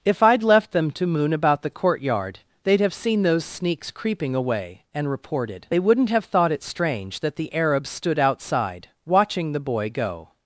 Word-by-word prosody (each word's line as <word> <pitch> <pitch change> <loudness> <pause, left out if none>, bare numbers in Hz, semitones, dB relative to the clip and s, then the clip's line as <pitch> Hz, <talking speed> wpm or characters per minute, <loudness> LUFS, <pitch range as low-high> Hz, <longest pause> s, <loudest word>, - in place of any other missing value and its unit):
"If 205 +2 +2
I'd 225 +2 +7
left 215 -1 +5
them 165 -3 +1
to 180 - -3
moon 155 -3 0
about 150 -2 +2
the 150 - -4
courtyard, 125 - -1 0.2
they'd 200 +1 +4
have 200 -3 +2
seen 225 -3 0
those 165 -3 +2
sneaks 175 -4 -5
creeping 180 -12 -4
away, 110 -8 -4
and 145 -1 -2
reported." 125 - -6
"They 170 - +2
wouldn't 230 +6 +4
have 225 -2 +1
thought 175 -4 +3
it 150 - -3
strange 115 - -4
that 155 -1 -3
the 160 -3 -7
Arabs 150 -4 +1
stood 160 -3 -3
outside, 120 - -1 0.2
watching 185 -2 +2
the 150 - -3
boy 115 -7 -3
go. 100 - -5
155 Hz, 190 wpm, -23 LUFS, 130-185 Hz, 0.2 s, I'd